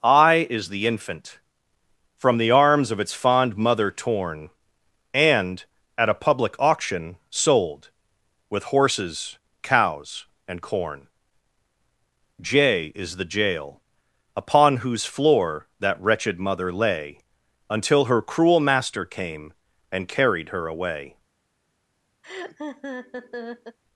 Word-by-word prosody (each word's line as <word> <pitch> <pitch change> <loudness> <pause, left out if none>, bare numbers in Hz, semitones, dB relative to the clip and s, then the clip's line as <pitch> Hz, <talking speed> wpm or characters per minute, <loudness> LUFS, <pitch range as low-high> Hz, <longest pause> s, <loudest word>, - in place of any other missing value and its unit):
I 160 +2 +7
is 110 -4 -5
the 100 +3 -3
Infant, 115 -4 -7 0.8
from 125 -2 +2
the 115 0 +1
arms 145 0 +5
Of 110 -2 -5
its 105 - -4
fond 125 -3 +2
mother 110 -2 0
torn, 90 -8 -6 0.6
And, 130 -11 +3 0.3
at - - +2
a - - +2
public - - 0
auction, 85 +1 -1
sold 70 - 0 0.6
With 100 -1 -5
horses, 135 - -1 0.2
cows, - - 0 0.2
and - - -10
corn. 70 -2 -7 1.4
J 130 - +2
is 90 -3 -9
the 95 - -5
Jail, 105 +5 -3 0.6
upon 145 -2 +4
whose 120 -3 -4
floor 135 - +1
That - - -2
wretched 85 - 0
mother 90 -1 -4
lay, 80 -8 -3 0.5
Until 140 +7 +2
her 120 -3 +1
cruel 170 +1 +3
master 135 -5 0
came, 80 -6 -11 0.4
And 95 -1 -6
carried - - 0
her - - -6
away. 80 -4 -8
110 Hz, 110 wpm, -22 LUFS, 90-135 Hz, 1.4 s, I